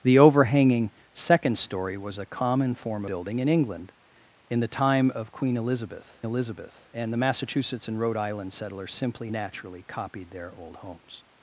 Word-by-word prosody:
The 130 Hz, +1 st, +7 dB
overhanging 135 Hz, -5 st, +7 dB, 0.2 s
second 170 Hz, -10 st, +3 dB
story 95 Hz, 0 st, -3 dB
was 100 Hz, 0 st, -9 dB
a 100 Hz, -, -8 dB
common 125 Hz, +2 st, 0 dB
form 110 Hz, -4 st, -6 dB
building 100 Hz, +4 st, -5 dB
in 130 Hz, +3 st, 0 dB
England 155 Hz, -9 st, 0 dB, 0.6 s
in 120 Hz, 0 st, +1 dB
the 115 Hz, -, -1 dB
time 135 Hz, -1 st, +3 dB
of 110 Hz, -1 st, -8 dB
Queen 130 Hz, -3 st, -1 dB
Elizabeth 120 Hz, -1 st, -5 dB
Elizabeth, 115 Hz, -1 st, -6 dB
and 115 Hz, -1 st, -5 dB
the -, -, -4 dB
Massachusetts 130 Hz, -1 st, -1 dB
and 110 Hz, 0 st, -4 dB
Rhode 115 Hz, -1 st, -1 dB
Island 105 Hz, -2 st, -5 dB
settlers 95 Hz, -3 st, -8 dB
simply 120 Hz, -3 st, -4 dB
naturally 95 Hz, -4 st, -8 dB
copied 90 Hz, -2 st, -10 dB
their 90 Hz, -2 st, -13 dB
old -, -, -17 dB
homes. -, -, -17 dB
115 Hz, 165 wpm, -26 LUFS, 105-130 Hz, 0.6 s, The